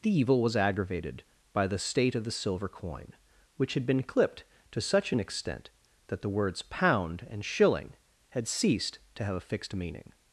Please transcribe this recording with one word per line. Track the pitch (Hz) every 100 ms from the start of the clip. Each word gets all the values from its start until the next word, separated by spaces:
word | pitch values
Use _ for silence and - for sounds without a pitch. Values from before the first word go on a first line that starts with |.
The | 220
evil | 180 120 131
was | 117
aggravated | 110 101 98 92 87 76 64 - _ _
by | 104 98
the | 98
state | - - 123
of | 123
the | 110
silver | - 107 90 95
coin, | - 90 69 - - _ _ _ -
which | 131
had | 147
been | 123 131
clipped | 131 - - - - _ _
to | 117
such | - 196 -
an | 120
extent | 95 - - 73 - _ _ _ -
that | 98
the | 104
words | 101 98 90
pound | - - 185 117 85 87 -
and | 107
shilling | 101 - 202 90 - - _ _ _
had | 127 113
ceased | - 220 104 - - _
to | -
have | 104
a | 92
fixed | - 104 -
meaning. | 98 85 - - _ _